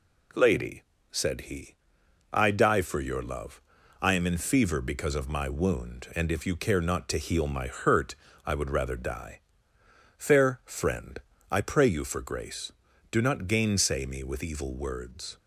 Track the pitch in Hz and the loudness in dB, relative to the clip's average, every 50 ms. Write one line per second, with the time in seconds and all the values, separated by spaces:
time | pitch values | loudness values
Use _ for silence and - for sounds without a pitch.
0 | _ _ _ _ _ _ - - 127 120 90 - 58 - - - _ _ _ _ | _ _ _ _ _ _ 2 6 6 6 6 4 0 -6 -8 -14 _ _ _ _
1 | _ _ - - - 73 65 62 - - 73 69 62 - _ _ _ _ _ _ | _ _ -6 -2 -2 -2 -2 -4 -8 -10 -12 -12 -12 -16 _ _ _ _ _ _
2 | _ _ _ _ _ _ - 101 107 104 104 101 117 107 107 104 85 - - 76 | _ _ _ _ _ _ 2 4 4 4 6 6 6 6 6 2 0 0 -4 -4
3 | 69 65 62 65 62 62 64 60 - - - - _ _ _ _ _ _ - _ | -2 -2 -4 -6 -6 -6 -8 -8 -10 -12 -16 -20 _ _ _ _ _ _ -8 _
4 | - 95 95 90 87 90 87 85 - - - 135 117 85 78 69 64 65 69 - | 2 2 2 4 2 0 0 -2 0 2 4 4 4 4 0 -2 -2 -4 -6 -4
5 | - 78 69 73 67 67 76 71 71 65 65 71 87 95 85 62 60 60 60 62 | -4 -2 -2 -2 -4 -4 -4 -4 -4 -4 -2 0 0 0 0 -2 -4 -10 -12 -14
6 | - - - 82 82 80 82 80 - 95 85 82 - 113 101 90 82 87 90 82 | -16 -8 -4 -2 -2 0 -2 -2 -2 -4 -4 -2 0 0 2 2 2 0 -2 -2
7 | - - - 80 - - 90 82 76 73 71 65 64 64 - - - 151 123 82 | -2 -4 -4 -4 -2 0 0 0 0 0 -2 -4 -6 -6 -8 -2 2 4 4 4
8 | 69 - - _ - - - - _ - 76 73 73 67 71 71 65 64 64 60 | 2 -2 -12 _ -18 -20 -20 -10 _ -4 -2 -2 -2 0 0 0 0 0 -4 -6
9 | - - 60 - - 55 - - _ _ _ _ _ _ _ _ _ _ - - | -4 -6 -6 -6 -10 -14 -18 -20 _ _ _ _ _ _ _ _ _ _ -20 -20
10 | - _ _ _ - - 151 139 135 131 127 - _ - - - - 78 62 58 | -20 _ _ _ 4 6 8 8 8 6 2 -2 _ -14 -8 -2 -2 -2 -2 -2
11 | 55 58 - - - _ _ _ - _ - 98 - - - 156 139 123 85 73 | -8 -12 -14 -14 -16 _ _ _ -6 _ -2 0 0 2 4 4 6 6 4 0
12 | 67 - - 65 62 - 62 58 55 - - - - - _ _ _ _ _ _ | -4 -4 -6 -8 -6 -6 -8 -8 -8 -10 -12 -12 -12 -14 _ _ _ _ _ _
13 | _ _ - 113 117 135 143 - 95 90 110 113 110 107 101 95 - - - 67 | _ _ 0 2 2 2 0 -2 -2 0 2 2 4 2 2 2 2 2 0 -2
14 | 67 65 65 65 65 65 67 65 - 82 76 71 71 65 64 65 69 67 64 62 | -4 -6 -6 -8 -6 -6 -6 -6 -4 -6 -6 -4 -6 -6 -4 -4 -6 -6 -6 -6
15 | 62 62 62 64 - - - _ _ | -10 -12 -14 -14 -14 -14 -14 _ _